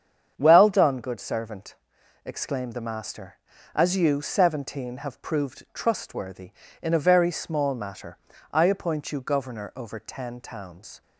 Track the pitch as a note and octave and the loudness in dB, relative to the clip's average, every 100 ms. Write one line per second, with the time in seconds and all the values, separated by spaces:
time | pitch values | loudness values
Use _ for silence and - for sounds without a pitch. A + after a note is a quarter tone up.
0 | _ _ _ - D3 E3+ G#3+ G3 D#3 C3 | _ _ _ 2 8 10 8 6 4 2
1 | B2+ A#2+ - A#2 A2 G2 - - _ _ | -6 -8 -4 -4 -4 -10 -14 -20 _ _
2 | _ _ - - - C3+ B2+ A#2 A2+ A2 | _ _ -12 -10 -6 -6 -4 -6 -6 -6
3 | - - F#2 _ _ - - - F3+ F#3 | -8 -12 -14 _ _ -20 -6 2 2 4
4 | D#3+ C#3+ - - F3 D3+ C#3 C#3+ B2 B2+ | 2 2 -2 2 2 2 -6 -8 -8 -8
5 | C#3+ - - D3+ C#3 - - - A#3 A3 | -10 -10 -4 -2 -2 -6 -18 -2 -2 -2
6 | - A#2+ F#2+ F#2+ F#2 _ - - D#3+ D#3+ | -6 -8 -8 -10 -16 _ -20 -8 -2 2
7 | D#3 F3+ F3 - - D#3 C#3+ B2+ G2+ G2 | 4 4 4 -2 -4 -2 -2 -2 -8 -10
8 | F2 - _ - - D#3 F3 G3 E3+ D#3 | -14 -16 _ -20 -4 2 2 2 -2 -4
9 | - C#3+ B2+ C#3+ B2+ A2+ G#2 - A2+ A2 | -4 -8 -2 -2 -2 -8 -10 -10 -10 -10
10 | - - B2 A#2+ - A2+ F#2 E2+ G#2 - | -10 -10 -10 -10 -12 -12 -12 -14 -20 -20
11 | _ | _